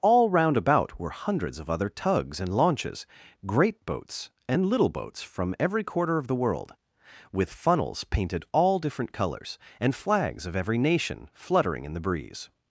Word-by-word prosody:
All 230 +2 +7
round 160 -6 +5
about 115 - +3
were - - -6
hundreds - - -3
of 80 +1 -11
other 85 +5 0
tugs 75 -6 -1
and 95 +1 -3
launches, 155 -3 +2 0.4
great 175 - +2
boats - - -7 0.2
and 185 - +2
little 240 +7 +4
boats - - -8
from 90 0 -4
every 215 +5 +1
quarter 175 -4 0
of 155 - -2
the 130 0 -1
world, 125 -2 -2 0.6
with - - -1
funnels - - +1
painted - - -3
all 185 +4 +5
different 150 -5 -4
colors - - -5 0.2
and 130 +3 +2
flags 200 - -1
of 90 - -7
every 110 +5 0
nation 155 +5 +1
fluttering 65 - 0
in 75 - -9
the 85 - -6
breeze. 90 -4 -5
135 Hz, 170 wpm, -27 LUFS, -, 0.6 s, All